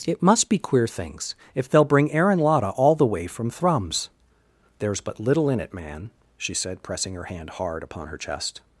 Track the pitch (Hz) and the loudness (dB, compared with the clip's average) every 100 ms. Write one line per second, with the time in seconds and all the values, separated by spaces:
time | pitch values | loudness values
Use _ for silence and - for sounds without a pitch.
0 | - 170 180 226 - 202 - 131 117 - | -4 2 4 6 4 0 2 2 2 -4
1 | 82 - - - - - 131 156 147 143 | -10 -10 -12 -14 -8 -6 4 4 6 4
2 | 147 151 190 185 151 156 101 110 139 156 | 4 2 2 4 4 2 0 4 4 6
3 | 127 90 87 - 113 - 175 147 87 - | 2 2 -6 -6 -6 -2 0 0 -2 -6
4 | - _ _ _ _ _ _ _ 104 98 | -8 _ _ _ _ _ _ _ -4 -4
5 | - - 110 151 143 120 - 95 78 76 | -8 -4 0 2 2 0 -4 -12 -12 -12
6 | 107 _ _ _ - - 92 92 - 92 | -14 _ _ _ -8 -6 -6 -10 -8 -6
7 | 95 90 87 87 82 - 92 80 - 90 | -6 -8 -10 -12 -12 -6 -6 -6 -10 -12
8 | 76 76 - 71 - - _ _ | -12 -12 -8 -8 -8 -12 _ _